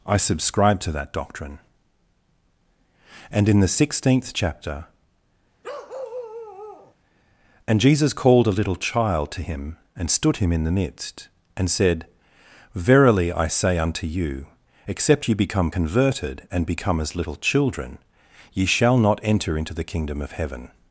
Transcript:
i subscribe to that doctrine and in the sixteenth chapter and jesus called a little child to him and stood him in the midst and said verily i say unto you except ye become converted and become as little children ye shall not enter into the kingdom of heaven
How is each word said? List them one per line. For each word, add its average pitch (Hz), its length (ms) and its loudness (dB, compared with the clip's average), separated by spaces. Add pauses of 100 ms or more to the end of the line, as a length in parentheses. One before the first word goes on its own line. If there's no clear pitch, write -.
i 101 120 2
subscribe 101 640 2
to 90 100 -6
that 71 220 -8
doctrine 71 460 -10 (1700)
and 104 160 2
in 104 120 6
the 95 80 6
sixteenth 131 680 0
chapter 76 520 -6 (2750)
and 107 120 2
jesus 143 320 2
called 123 360 4
a 95 100 0
little 98 180 0
child 92 560 -2
to 87 100 -10
him 78 380 -8 (200)
and 85 120 -6
stood - 280 0
him 87 160 0
in 80 100 0
the 80 80 0
midst - 580 -6 (280)
and 92 120 -2
said 87 380 0 (680)
verily 101 600 6
i 82 160 -2
say 92 300 0
unto 82 280 -2
you 76 400 -6 (400)
except 143 400 0
ye 117 80 2
become 92 360 0
converted 87 800 -2
and 87 160 -2
become 85 320 -2
as 78 160 -6
little 78 220 -4
children 120 640 -2 (540)
ye 95 120 0
shall 120 320 2
not 107 260 4
enter 104 340 0
into 78 160 -4
the 80 120 -6
kingdom 73 360 -6
of 69 120 -8
heaven 65 400 -8 (180)